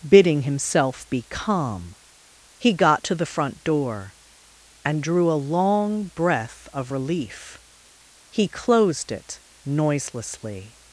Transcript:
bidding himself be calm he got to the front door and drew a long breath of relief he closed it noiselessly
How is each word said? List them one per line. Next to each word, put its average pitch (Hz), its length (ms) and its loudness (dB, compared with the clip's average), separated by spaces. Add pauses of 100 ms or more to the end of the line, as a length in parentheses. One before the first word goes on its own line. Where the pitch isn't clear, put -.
bidding 170 360 8
himself 139 680 -2
be 123 200 -2
calm 113 640 -4 (600)
he 240 160 2
got 156 320 2
to 190 100 -2
the 165 100 -2
front 143 420 -4
door 120 520 -2 (680)
and 151 180 -2
drew 170 280 2
a 160 40 0
long 196 800 -2
breath 156 580 -2
of 131 200 -6
relief 135 720 -6 (760)
he 202 140 2
closed 220 640 2
it - 260 -12 (260)
noiselessly 127 1120 -4 (160)